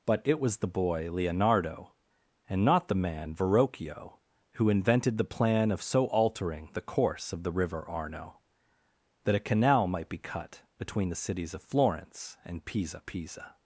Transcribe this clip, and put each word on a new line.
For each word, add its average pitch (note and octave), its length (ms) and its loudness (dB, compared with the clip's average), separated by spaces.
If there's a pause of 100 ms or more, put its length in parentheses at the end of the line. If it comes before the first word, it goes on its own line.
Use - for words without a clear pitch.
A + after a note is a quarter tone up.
But - 200 2
it D3+ 140 2
was B2 180 0
the G#2 100 -2
boy F2 440 -2
Leonardo, F2+ 800 2 (560)
and G2 160 2
not E3+ 220 4
the G2+ 80 0
man D#2+ 400 -2
Verrocchio, F#2 840 0 (340)
who A2 160 4
invented A2+ 480 4
the G#2+ 60 0
plan A2 480 2
of F#2 100 -2
so C3 260 2
altering F2+ 680 0
the F2+ 80 -4
course - 500 -2
of E2+ 120 -8
the F2+ 80 -2
river E2+ 360 -2
Arno D#2 520 -8 (840)
that G#2 120 2
a G2+ 40 0
canal A#2 460 4
might F2+ 240 -4
be F2 80 -6
cut - 460 -10 (160)
between G2+ 300 -2
the E2+ 60 -4
cities F2 380 -6
of - 80 -12
Florence - 840 -2
and E2+ 220 -10
Pisa - 400 -6
Pisa. - 500 -12 (100)